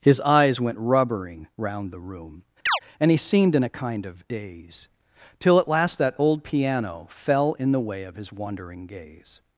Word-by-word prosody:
His 140 -1 +6
eyes 145 -3 +5
went 120 -2 -3
rubbering 110 -10 -1
round 100 -3 -7
the 90 - -15
room, 90 -2 -16 0.6
and 155 +2 +4
he 160 - +5
seemed 190 0 +3
in 135 - +4
a 120 - -3
kind 120 -7 -7
of 90 -2 -16
daze, 85 -7 -12 0.5
Till 180 -1 +6
at 175 - 0
last 165 +3 +1
that 130 - 0
old 150 +1 +2
piano 125 - -3
fell 145 - 0
in 135 -1 -2
the 135 - +2
way 105 -5 -6
of 95 0 -16
his 105 -2 -14
wandering 95 -3 -11
gaze. 80 +1 -17
115 Hz, 180 wpm, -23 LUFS, 90-140 Hz, 0.6 s, His